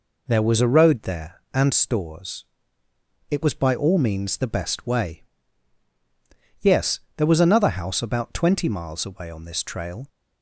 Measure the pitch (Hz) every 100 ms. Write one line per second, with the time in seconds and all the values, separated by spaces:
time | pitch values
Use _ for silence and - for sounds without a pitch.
0 | _ _ - 113 110 113 120 143 165 131
1 | - 85 80 - _ 131 139 - - 110
2 | 82 78 95 - _ _ _ _ _ _
3 | _ _ _ 147 156 - 135 123 151 185
4 | 123 95 98 - 120 101 87 - - 123
5 | 92 80 _ _ _ _ _ _ _ _
6 | _ _ _ _ _ _ 202 143 - -
7 | _ - 151 160 175 214 196 87 90 -
8 | 113 120 117 - 170 196 165 95 82 80
9 | 104 92 87 80 85 80 - 92 87 92
10 | 139 _ _ _